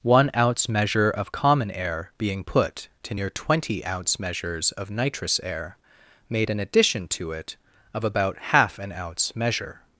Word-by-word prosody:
One 130 +3 +6
ounce 120 0 +3
measure 105 -1 +2
of 100 0 -5
common 140 -6 +3
air 90 -2 -5
being 100 -4 -3
put - - -1 0.2
to - - -7
near 100 -1 -4
twenty 155 -9 -1
ounce 90 +1 0
measures 85 -3 -1
of 100 0 -10
nitrous 125 +6 0
air, - - -7 0.5
made 110 -1 0
an 105 -1 -2
addition 115 - +3
to 80 0 -3
it 80 0 -9 0.4
of 110 0 -5
about 100 -3 0
half - - +4
an 100 0 -9
ounce 85 -1 -2
measure. 115 -1 -2
105 Hz, 160 wpm, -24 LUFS, 95-120 Hz, 0.5 s, One